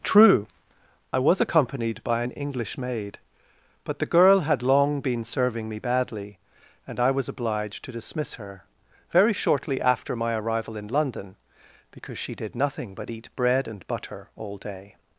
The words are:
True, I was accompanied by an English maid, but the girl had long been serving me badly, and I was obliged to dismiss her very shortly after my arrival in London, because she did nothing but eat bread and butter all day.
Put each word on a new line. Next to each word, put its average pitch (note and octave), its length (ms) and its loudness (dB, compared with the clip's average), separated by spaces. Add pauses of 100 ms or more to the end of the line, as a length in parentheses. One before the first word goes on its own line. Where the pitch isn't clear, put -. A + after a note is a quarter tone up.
True, F#3+ 440 8 (640)
I C3 60 0
was D3 200 4
accompanied A#2+ 640 0
by A#2 200 0
an B2 100 -4
English C3 460 -6
maid, A#2+ 420 -6 (640)
but - 160 -6
the D3 60 0
girl F#3 360 6
had C#3 200 0
long C#3+ 400 2
been A#2 220 0
serving A2+ 440 -2
me G#2+ 100 -6
badly, A#2 600 -4 (500)
and B2 120 -6
I B2+ 120 4
was C3 160 -2
obliged G#2+ 560 -4
to - 80 -12
dismiss A#2 440 -6
her G2 280 -12 (480)
very G#3 220 4
shortly C#3 480 0
after B2+ 340 0
my A#2 180 -2
arrival A2+ 440 -4
in G#2 100 -8
London, A2+ 480 -2 (560)
because - 260 -12
she - 180 -8
did G#2+ 200 -8
nothing A#2+ 380 -4
but A2 160 -8
eat A2+ 260 -10
bread B2+ 320 2
and G#2 200 -10
butter G#2 480 -8
all G#2 220 -8
day. G2+ 380 -10 (240)